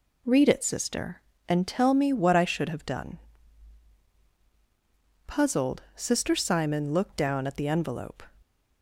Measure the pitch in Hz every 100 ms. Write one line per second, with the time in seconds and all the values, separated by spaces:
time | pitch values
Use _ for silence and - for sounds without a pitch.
0 | _ _ 240 262 285 - - - - -
1 | - 175 _ _ - 175 185 - 254 269
2 | 277 262 175 175 175 - 147 156 - 131
3 | - - - _ _ _ - - _ _
4 | _ _ _ _ _ _ _ _ _ _
5 | _ _ - - 294 156 131 - - -
6 | - 240 - 330 - 175 151 151 147 160
7 | 208 - 139 135 131 - 143 160 147 117
8 | - - - _ _ _ _ _